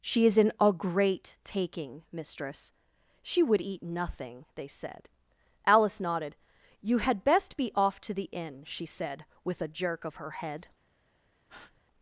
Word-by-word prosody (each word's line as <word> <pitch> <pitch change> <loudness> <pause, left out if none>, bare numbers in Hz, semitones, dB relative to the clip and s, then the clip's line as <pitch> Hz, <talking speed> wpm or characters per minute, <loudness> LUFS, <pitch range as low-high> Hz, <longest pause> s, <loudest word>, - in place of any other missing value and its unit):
She 230 -2 +4
is 220 -1 +7
in 215 0 +7
a 210 0 +7
great 190 +2 0
taking, 165 -6 -5
mistress. 150 -3 -5 0.5
She 355 - +3
would 215 -10 +4
eat 195 -3 -8
nothing, 170 -6 -7
they - - -9
said." 140 - -6 0.6
Alice 215 0 +7
nodded." 165 -5 -3 0.5
You 235 +4 +2
had 235 -3 +1
best 370 +6 +4
be 255 -8 -2
off 195 0 +2
to 215 - -5
the 195 -2 -5
inn," 155 -6 -9
she 170 +1 -6
said, 145 -1 -4 0.2
with 180 0 -5
a 165 - -2
jerk 165 +1 -4
of 160 - -8
her 155 - -10
head. 155 +1 -9
180 Hz, 155 wpm, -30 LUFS, 160-210 Hz, 0.6 s, is